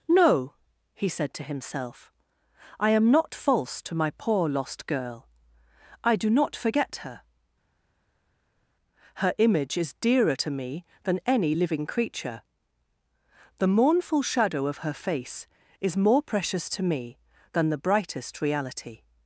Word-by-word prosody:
"No," 325 - +5 0.4
he 195 - -2
said 150 -5 -4
to 150 - -7
himself, 135 -3 -8 0.7
"I 215 +1 +4
am 220 +2 +6
not 315 +4 +4
false 255 - 0
to 165 - -7
my 155 -1 +1
poor 190 -2 0
lost 135 -2 -5
girl; 125 - -5 0.8
I 235 -1 +5
do 215 +1 -1
not 280 +7 +3
forget 245 +5 -1
her. - - -12 1.9
Her - - +1
image 180 - +3
is 170 -5 -2
dearer 235 - +3
to 150 - -2
me 135 +5 -6 0.2
than 185 -1 0
any 200 -13 +3
living 160 -2 -1
creature. 135 - -4 1.1
The 190 - +2
mournful 295 - +4
shadow 200 - +1
of 145 - -4
her 155 -2 -4
face 145 -5 -6 0.3
is 195 -1 -1
more 215 +8 +5
precious 195 - -2
to 190 - -3
me 135 -9 -3 0.4
than 165 -2 +2
the 155 - -1
brightest 180 - -2
reality." 135 - -4
170 Hz, 135 wpm, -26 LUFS, 140-220 Hz, 1.9 s, am